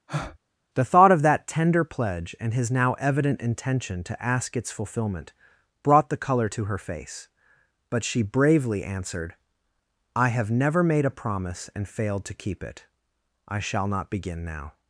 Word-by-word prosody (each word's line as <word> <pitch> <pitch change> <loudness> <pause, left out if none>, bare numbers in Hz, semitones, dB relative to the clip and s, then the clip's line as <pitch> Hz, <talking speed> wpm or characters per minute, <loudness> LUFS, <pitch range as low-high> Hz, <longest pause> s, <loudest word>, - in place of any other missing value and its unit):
The 130 - +2
thought 180 +10 +9
of 180 -5 +7
that 150 -1 +4
tender 165 +1 +2
pledge 95 - -5
and 115 0 -3
his 125 -2 -1
now 125 -1 +3
evident 140 -1 0
intention 115 -5 -3
to 105 - -9
ask 125 +1 -1
its 110 -5 -4
fulfillment 105 -6 -6 0.5
brought 145 +1 +6
the 150 - -2
color 125 -5 0
to 105 +2 -5
her 100 -1 -4
face, - - -11 0.6
but 120 -2 -2
she 120 - 0
bravely 130 -1 +3
answered: 90 -3 -7 0.8
"I 125 +2 +4
have 120 -3 -2
never 145 +9 +2
made 155 -4 +3
a 135 - +1
promise 95 -5 -6
and 100 -2 -6
failed 100 -3 -4
to - - -12
keep - - -7
it. - - -13 0.6
I 100 +1 -4
shall 100 -1 -2
not 95 -1 -4
begin 85 -5 -7
now." 75 -3 -10
115 Hz, 165 wpm, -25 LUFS, 100-135 Hz, 0.8 s, thought